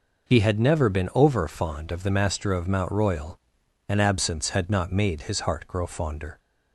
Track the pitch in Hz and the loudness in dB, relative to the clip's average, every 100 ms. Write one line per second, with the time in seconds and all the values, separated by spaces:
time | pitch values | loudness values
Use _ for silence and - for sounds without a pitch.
0 | _ _ _ 123 104 107 120 160 120 95 | _ _ _ 4 4 2 2 4 2 2
1 | 90 127 151 117 78 - 82 76 80 87 | 0 4 4 4 -4 -4 -6 -6 -8 -4
2 | 98 98 101 - 101 90 87 98 90 101 | 0 2 0 -2 -2 -2 0 -2 0 0
3 | 107 82 76 - _ _ _ _ - 104 | 0 -2 -8 -16 _ _ _ _ -4 2
4 | 101 98 - 82 - 98 87 101 92 92 | 2 2 -2 -4 -2 -2 0 -2 0 0
5 | 104 76 - 104 - 80 - 90 87 - | 0 -2 -6 -4 -4 -4 -6 -6 -6 -4
6 | 78 76 78 - _ _ _ | -6 -6 -10 -14 _ _ _